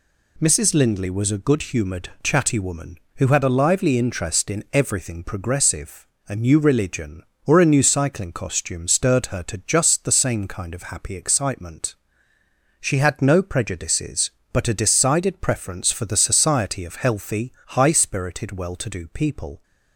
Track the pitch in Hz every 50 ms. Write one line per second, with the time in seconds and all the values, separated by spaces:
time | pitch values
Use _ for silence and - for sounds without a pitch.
0 | _ _ _ _ _ _ _ - 151 160 - - 220 - - 151 131 117 104 95
1 | 95 92 92 98 104 101 107 98 - - 147 156 - - - 123 101 92 95 92
2 | - - - - - - - 143 - - - 107 95 92 87 82 82 82 85 -
3 | _ _ _ - 135 123 143 143 135 135 127 127 139 160 190 190 196 160 131 120
4 | 120 123 - - 90 80 - - - - 101 104 - _ - 139 135 - 107 92
5 | - - 85 82 85 - - 98 92 113 131 143 - - - 76 71 - - -
6 | _ _ _ _ _ - 104 107 117 123 143 156 147 151 135 113 101 87 - -
7 | 78 73 73 78 _ _ _ _ _ - 151 180 180 156 151 139 127 - - 143
8 | 143 139 - - 95 85 - - - 90 - - - - 92 82 85 85 - -
9 | - 127 127 127 - - - 92 90 - - 92 - - - 165 160 - - -
10 | _ - - - - 127 117 107 98 90 - - 90 85 87 87 - - 92 92
11 | - - 98 87 - - - - 139 139 127 - 87 85 80 73 - - - _
12 | _ _ _ _ _ _ _ _ _ _ _ _ _ _ _ _ - - 147 135
13 | 143 151 143 - 135 135 151 185 190 _ - 139 113 - 95 90 - 80 - -
14 | - - - - - - _ _ _ _ - 127 - 120 107 - 110 - - -
15 | - 131 143 175 175 196 180 _ - - 113 - - - 90 90 - - - -
16 | 113 95 110 - - - - - - 160 151 127 101 - - - 87 82 - -
17 | - 127 110 98 - - 110 107 120 127 - _ _ - - 127 131 151 165 -
18 | - - - 95 90 90 - - 117 98 101 92 90 87 90 - - 110 98 92
19 | 82 80 _ - 143 151 - - 87 73 71 - _ _ _ _ _ _ _